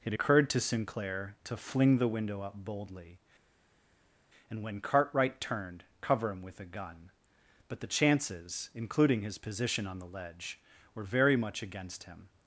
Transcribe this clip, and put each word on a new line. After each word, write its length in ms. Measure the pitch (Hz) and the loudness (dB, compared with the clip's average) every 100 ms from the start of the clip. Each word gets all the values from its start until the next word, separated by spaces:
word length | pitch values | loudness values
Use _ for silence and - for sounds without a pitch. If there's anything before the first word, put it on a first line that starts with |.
It 100 | - | -4
occurred 380 | 107 - 147 143 | -4 6 6 6
to 100 | 127 | 0
Sinclair 720 | - 117 104 - 98 95 98 104 | 0 -2 -4 -6 -6 -6 -8 -12
to 140 | - 120 | -10 -10
fling 400 | - 131 135 127 | -4 4 6 6
the 120 | 120 | 4
window 320 | 110 107 101 | 0 -4 -4
up 140 | 98 | -8
boldly, 640 | 101 98 104 101 92 85 87 _ _ _ _ _ _ _ _ _ _ _ _ _ | -8 -8 -8 -8 -12 -16 -20 _ _ _ _ _ _ _ _ _ _ _ _ _
and 120 | 110 | -8
when 180 | 107 101 | -8 -8
Cartwright 600 | - 139 143 139 131 - | 2 2 4 2 0 -2
turned, 440 | - 110 92 87 - _ | -6 -6 -6 -12 -18 _
cover 280 | - 131 110 | 2 2 2
him 120 | 92 | -4
with 180 | 92 - | -10 -12
a 60 | 90 | -12
gun. 440 | 101 90 82 87 _ _ _ _ _ _ | -10 -10 -12 -20 _ _ _ _ _ _
But 140 | - | -10
the 60 | 117 | -4
chances, 800 | - 151 147 - 87 87 - - | 4 4 4 0 -8 -10 -10 -10
including 480 | 117 110 - 151 117 | -8 -4 4 6 4
his 160 | 104 - | 0 -8
position 480 | - 98 120 - 98 | -8 -4 -2 -2 -4
on 120 | 92 | -8
the 80 | 90 | -10
ledge, 540 | 95 87 85 - - _ - _ | -10 -12 -10 -12 -12 _ -20 _
were 100 | - | -12
very 320 | 98 127 135 131 | -2 4 6 6
much 260 | 110 - | 2 -6
against 400 | 101 98 92 - | -10 -10 -10 -12
him. 260 | - 85 95 _ | -14 -18 -20 _